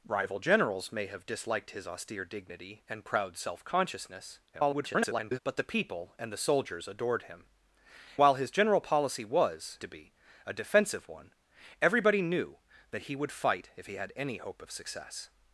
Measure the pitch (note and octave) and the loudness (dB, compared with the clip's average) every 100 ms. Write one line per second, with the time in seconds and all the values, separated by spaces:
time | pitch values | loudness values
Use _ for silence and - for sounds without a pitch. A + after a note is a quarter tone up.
0 | - G2+ G2 G2 D3+ G#3+ C#3 F#2+ - A2 | 4 2 2 0 4 6 6 0 -4 -4
1 | G2 G2 - A2 - A2 - G#2+ F2+ F2 | -4 -8 -6 -6 -2 -2 -2 -10 -8 -10
2 | - G#2 F2+ G#2 F2+ F2 F#2 G#2+ - A2 | -8 -8 -6 -8 -10 -14 -14 -16 -10 -10
3 | - G#2+ F#2+ F#2 - F2 - F3 F#3 G2 | 0 0 0 -4 -8 -8 0 0 0 -4
4 | - F#2 - - _ - C#3+ C#3+ C#3 F#3+ | -12 -14 -14 -18 _ 0 0 0 -2 0
5 | A3+ A2+ G#2+ B2+ - - - A3 - F2 | 0 -2 -2 -4 -2 -4 -2 -2 -2 -6
6 | F2 - A2+ G#2 - C#3+ - F2 F#2 G2+ | -8 -10 -8 -4 2 2 0 -8 -10 -4
7 | A#2+ A#2 - F2 - _ _ _ _ - | -2 -2 -4 -18 -20 _ _ _ _ -20
8 | - - C#3+ C3+ B2+ - G#3+ F#3+ - D3+ | -12 6 6 6 0 4 6 4 4 2
9 | C#3 - G#2+ D3+ A#2+ D#2+ - - F#2+ D#2+ | 2 -4 0 2 2 0 -12 -12 -14 -14
10 | D2+ _ - - - G2+ G#2+ G#3 G#3 F#2+ | -18 _ -20 -14 -10 -8 4 4 4 -4
11 | - D#2 D2 _ _ _ - - E3 A#3 | -10 -18 -18 _ _ _ -20 2 4 6
12 | G#3 G3+ E3+ E3+ E2+ - _ - _ G#2+ | 4 4 2 0 -2 -8 _ -20 _ -10
13 | - C#3 C#3+ - C3 F#2+ - - - G2 | -6 -6 -6 0 0 0 -4 -18 -12 -8
14 | G2 - C#3 G2+ G2 - - - - F2+ | -8 -6 -6 -6 -10 -12 -12 -12 -10 -12
15 | C#2 - - _ _ | -12 -14 -16 _ _